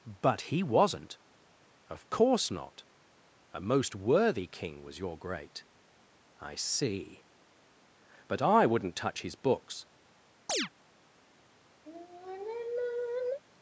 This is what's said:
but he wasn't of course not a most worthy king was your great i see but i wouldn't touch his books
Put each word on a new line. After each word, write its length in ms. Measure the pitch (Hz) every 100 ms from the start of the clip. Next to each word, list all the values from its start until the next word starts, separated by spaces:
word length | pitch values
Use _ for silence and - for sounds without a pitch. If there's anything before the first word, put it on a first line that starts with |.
but 460 | - 98 143 110 -
he 140 | 160
wasn't 560 | 180 117 196 76 73 - _ - _ _ _ _ -
of 220 | 82 -
course 400 | - 247 240 -
not 340 | 90 69 - - _ _ _ _ _ _
a 60 | 82
most 380 | 95 135 - 104
worthy 500 | 101 170 226 120 90
king 340 | - 90 71
was 160 | 71 73
your 220 | 92 78
great 460 | 90 87 73 - - _ _ _ _ _ _ _
i 140 | 73
see 720 | 76 - - 139 98 - 95 _ _ _ _ _ _ _ _ - - -
but 120 | 98
i 240 | 156 220
wouldn't 300 | 120 113 98
touch 280 | - 107 -
his 120 | 92
books 520 | - 135 117 - - - _ _ _ _ _ - 427 214 _ _ _ _ _ _ _ _ _ _ _ 302 339 349 349 370 381 415 466 466 480 494 480 480 494 494 554 _ -